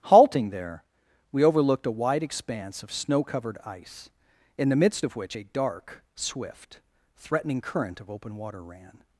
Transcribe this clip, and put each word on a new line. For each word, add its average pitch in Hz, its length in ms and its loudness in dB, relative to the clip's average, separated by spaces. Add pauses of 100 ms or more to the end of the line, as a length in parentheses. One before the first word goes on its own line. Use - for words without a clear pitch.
Halting 165 440 8
there, 90 340 -10 (480)
we 139 120 2
overlooked 147 420 4
a 120 60 -2
wide 127 320 -2
expanse 107 580 -10
of - 100 -16
snow 143 320 -2
covered 113 400 -8
ice - 460 -16 (480)
in 139 120 2
the 131 60 4
midst 170 300 2
of 127 120 -6
which 101 200 -8
a 107 100 -10
dark, 110 600 -6 (100)
swift, - 680 -12 (360)
threatening 151 460 -2
current 104 380 -6
of 101 100 -16
open 104 260 -12
water 104 260 -12
ran. 90 400 -20 (180)